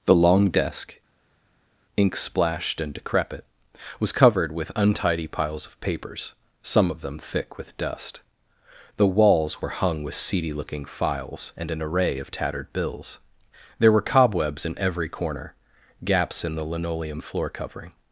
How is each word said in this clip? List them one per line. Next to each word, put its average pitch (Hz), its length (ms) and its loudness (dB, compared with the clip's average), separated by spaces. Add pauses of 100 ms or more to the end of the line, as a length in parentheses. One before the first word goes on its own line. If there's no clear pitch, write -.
The 95 80 8
long 90 340 6
desk, - 460 -2 (1000)
ink 101 180 2
splashed - 640 0
and 76 140 -4
decrepit, - 520 -4 (540)
was 107 140 2
covered 98 400 4
with 80 240 -4
untidy 87 500 2
piles 78 380 -4
of - 160 -18
papers, - 540 -6 (260)
some 95 300 4
of 78 100 -8
them 71 180 -6
thick - 380 -6
with - 220 -12
dust; - 420 -6 (760)
the 104 80 6
walls 92 560 4
were - 180 -8
hung 82 220 0
with 71 120 -6
seedy 82 380 2
looking 73 320 -6
files - 720 -4
and 80 140 -6
an 80 100 -4
array 80 380 0
of 67 120 -10
tattered 71 440 -6
bills; - 440 -6 (600)
there 110 140 8
were 107 120 4
cobwebs 92 600 2
in 80 120 -4
every 87 320 -2
corner, 78 460 -6 (480)
gaps 92 400 2
in 80 140 -2
the 78 80 -4
linoleum 82 560 -4
floor 80 280 -4
covering. - 440 -10 (200)